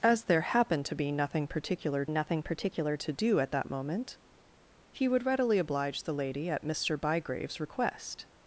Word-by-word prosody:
As 230 0 +6
there 170 -6 +5
happened 165 -8 +3
to - - -4
be 145 -1 -1
nothing 145 +1 0
particular 150 -3 -2
nothing 155 +1 0
particular 160 -3 -2
to 155 +1 -3
do 220 +8 +3
at 135 - 0
that 140 -2 -1
moment, 150 - -4 0.7
he 265 -2 +1
would 255 -1 +3
readily 260 -5 +4
oblige 140 -4 -1
the 160 - -3
lady 140 +3 -3
at 155 - -2
Mister 155 0 0
Bygrave's 150 -2 -2
request. 170 +11 -3
155 Hz, 170 wpm, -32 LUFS, 145-195 Hz, 0.7 s, As